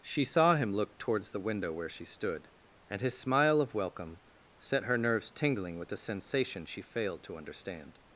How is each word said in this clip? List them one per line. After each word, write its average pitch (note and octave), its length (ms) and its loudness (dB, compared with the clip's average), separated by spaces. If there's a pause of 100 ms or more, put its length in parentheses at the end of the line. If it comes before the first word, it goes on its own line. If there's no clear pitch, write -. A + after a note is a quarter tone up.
She - 240 0
saw E3 300 6
him A#2 180 2
look G2+ 240 0
towards G#2+ 320 0
the G#2 100 -4
window F#2+ 320 0
where E2 180 -4
she - 160 -10
stood, E2+ 440 -6 (400)
and - 120 -4
his B2+ 160 -2
smile D3 440 4
of B2+ 140 -2
welcome F#2 440 -4 (400)
set - 260 -2
her B2 120 2
nerves A#2 320 2
tingling G2 480 0
with E2+ 140 -6
a G#2+ 60 -4
sensation G2+ 680 -4
she - 160 -8
failed F#2+ 420 -4
to E2+ 140 -10
understand. D#2 640 -12 (160)